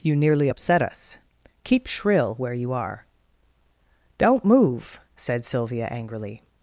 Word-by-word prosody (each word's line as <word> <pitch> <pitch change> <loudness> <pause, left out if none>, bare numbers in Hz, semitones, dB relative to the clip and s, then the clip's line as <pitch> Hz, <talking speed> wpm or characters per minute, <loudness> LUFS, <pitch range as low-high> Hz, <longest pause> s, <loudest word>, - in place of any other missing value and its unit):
"You 155 -2 0
nearly 145 -1 +3
upset 175 +7 +2
us; - - -2 0.5
keep 255 0 +1
shrill 195 - +1
where 125 -1 -5
you 120 +1 -5
are. 125 - -7 1.1
Don't 245 -2 +3
move!" 215 - +3 0.2
said 120 -1 -3
Sylvia 120 -2 -3
angrily. 110 -2 -10
130 Hz, 125 wpm, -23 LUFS, 120-175 Hz, 1.1 s, nearly